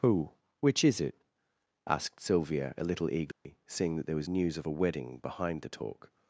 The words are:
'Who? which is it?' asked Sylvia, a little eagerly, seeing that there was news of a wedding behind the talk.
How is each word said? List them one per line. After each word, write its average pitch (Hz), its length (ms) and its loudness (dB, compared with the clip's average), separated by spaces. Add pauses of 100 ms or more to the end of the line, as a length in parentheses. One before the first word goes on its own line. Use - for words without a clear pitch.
'Who? 95 300 4 (300)
which 143 240 4
is 131 160 4
it?' 69 200 -2 (640)
asked - 360 -2
Sylvia, 76 560 0
a - 80 -4
little 85 260 -2
eagerly, - 540 -6
seeing 82 320 -2
that 78 80 -4
there 78 100 -2
was 76 140 -2
news 90 300 0
of 78 80 -8
a 76 100 -2
wedding 73 440 -2
behind 85 420 -4
the 71 80 -12
talk. - 420 -10 (180)